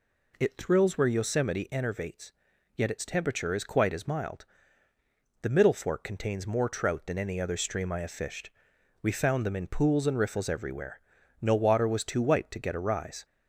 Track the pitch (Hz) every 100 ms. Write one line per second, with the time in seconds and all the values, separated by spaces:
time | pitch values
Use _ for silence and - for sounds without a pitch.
0 | _ _ _ _ 131 - - 180 190 -
1 | 131 113 110 156 127 90 - 135 123 104
2 | 160 - - _ _ _ _ - 110 -
3 | - 180 170 - 85 98 - - 104 85
4 | - 151 85 - - _ _ _ _ _
5 | _ _ _ _ 113 143 202 - 95 80
6 | - 101 107 98 95 113 123 - 101 80
7 | - 92 101 92 90 87 - 95 92 87
8 | 85 - 73 - - _ _ _ _ _
9 | 110 107 139 131 107 98 90 - 147 147
10 | 139 123 104 104 98 80 69 67 67 -
11 | _ _ _ _ 110 110 110 110 113 110
12 | - 123 120 156 - - - 85 95 98
13 | 76 - - _